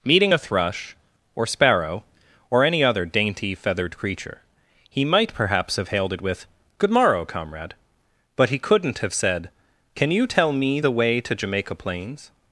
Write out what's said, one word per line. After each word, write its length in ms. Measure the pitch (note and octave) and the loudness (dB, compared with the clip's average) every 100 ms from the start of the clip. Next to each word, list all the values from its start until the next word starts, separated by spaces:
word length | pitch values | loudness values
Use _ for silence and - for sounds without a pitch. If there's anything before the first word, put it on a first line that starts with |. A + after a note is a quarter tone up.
Meeting 300 | B2+ F3 G3+ | 2 2 4
a 80 | E3+ | 2
thrush, 560 | - G2 F2 - - - _ _ _ | 2 0 0 -4 -14 -20 _ _ _
or 100 | - | -8
sparrow, 600 | A2+ - C#3 G2 D#2 F#2+ - _ _ _ _ | -6 2 4 4 0 -8 -10 _ _ _ _
or 140 | B2 | 2
any 200 | C#3+ E3 | 2 4
other 220 | C3+ G2+ F2 | 2 2 0
dainty 480 | G#2 G#2+ F#2+ G2+ | 0 0 -2 -6
feathered 420 | F#2 G#2 F2+ F2+ - | -4 -2 -2 -4 -6
creature, 460 | G2+ F#2 - - _ _ _ _ _ | -6 -6 -10 -16 _ _ _ _ _
he 140 | C#3+ | -2
might 300 | C#3+ F#3 A3 | 2 2 0
perhaps 420 | - G2+ G2 - - | -2 0 0 -2 -6
have 120 | F#2 | -4
hailed 240 | G2+ F#2+ | -2 -2
it 100 | F#2 | -2
with, 240 | F#2 F2+ - _ _ _ | -4 -6 -10 _ _ _
"Good 120 | - | 2
morrow, 340 | A#3 A#3+ F#2+ | 4 4 2
comrade;" 500 | D#2+ F2 D#2+ D#2 D#2+ - _ _ _ _ _ - | -2 -8 -8 -10 -14 -16 _ _ _ _ _ 0
but 140 | B2 | 0
he 80 | C3+ | 0
couldn't 420 | - G#3+ E3+ - | 2 2 2 -4
have 140 | G2+ | -6
said, 360 | - G2+ F2 E2 _ _ _ _ | -2 -2 -2 -6 _ _ _ _
"Can 180 | - C#3+ | -2 0
you 140 | F#3+ B3+ | 2 2
tell 260 | - D#3+ | 2 2
me 280 | C3+ C3+ C#3+ | 2 0 2
the 140 | D3 | 0
way 300 | A#2 A#2 A#2+ | 2 2 2
to 140 | - | -2
Jamaica 400 | G#2+ G2+ G2 - | -4 -2 -4 -4
Plains?" 560 | F#2 F#2+ F2+ G2 C#3+ - _ _ | -8 -6 -6 -8 -12 -18 _ _